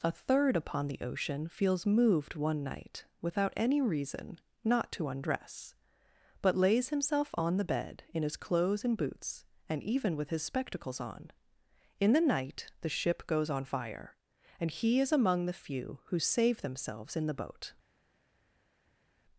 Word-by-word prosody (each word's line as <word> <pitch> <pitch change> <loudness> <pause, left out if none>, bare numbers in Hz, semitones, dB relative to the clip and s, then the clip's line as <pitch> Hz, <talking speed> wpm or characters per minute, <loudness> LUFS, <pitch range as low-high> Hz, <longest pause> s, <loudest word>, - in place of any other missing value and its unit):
A 165 - +3
third 265 +7 +3
upon 145 -3 -1
the 140 - -5
ocean 145 +4 -3
feels 185 +1 +1
moved 205 -8 +4
one 150 -1 -1
night, 135 - -9 0.2
without 195 +4 0
any 270 +6 +3
reason, 165 - -2 0.2
not 235 +1 +2
to 155 -5 -2
undress, 135 +1 -4 0.7
but 190 -1 +4
lays 215 +7 +5
himself 290 0 +1
on 170 +2 +1
the 200 - +1
bed - - -3
in 165 -2 -1
his 150 +1 -1
clothes 185 +4 +1
and 240 -2 +2
boots, - - -4 0.2
and 155 -2 -2
even 220 -5 0
with 150 0 -4
his 160 -1 -1
spectacles 260 +10 -4
on; - - -9 0.7
in 205 +3 +6
the 310 - +6
night 145 - 0
the 160 - -2
ship 170 +3 0
goes 155 -1 +1
on 135 -1 -1
fire, 135 - -6 0.5
and 165 -1 0
he 230 - +3
is 270 - +2
among 185 - +4
the 180 - -1
few 135 -3 -7
who 175 - -1
save 235 +6 +3
themselves 130 -3 -6
in 155 -1 0
the 150 - -1
boat. - - -9
175 Hz, 160 wpm, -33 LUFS, 150-230 Hz, 0.7 s, in